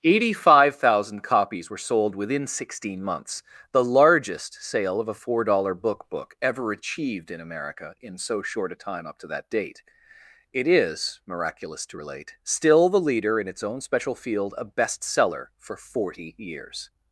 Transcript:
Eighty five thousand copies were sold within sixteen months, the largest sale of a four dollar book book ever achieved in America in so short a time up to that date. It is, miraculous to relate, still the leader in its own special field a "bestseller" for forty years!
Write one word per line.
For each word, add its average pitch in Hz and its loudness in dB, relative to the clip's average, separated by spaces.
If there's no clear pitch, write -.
Eighty 214 4
five 143 8
thousand 104 2
copies 101 2
were 95 -12
sold 104 0
within 127 -4
sixteen - -8
months, 87 -6
the 127 6
largest 131 2
sale 98 -2
of 110 -4
a 104 -6
four 117 -2
dollar 98 2
book 95 -4
book - -10
ever 127 -2
achieved 101 -8
in 85 -12
America 80 -12
in 95 -16
so 104 -4
short 95 -6
a 87 -10
time 87 -10
up 76 -14
to 85 -18
that 73 -10
date. - -4
It 131 -2
is, 98 0
miraculous 82 -8
to 73 -16
relate, 73 -14
still 165 4
the 196 4
leader 110 0
in 95 -6
its 92 -10
own 117 -6
special 127 -2
field 101 -4
a 117 -8
"bestseller" 101 -2
for - -12
forty 85 -8
years! 82 -14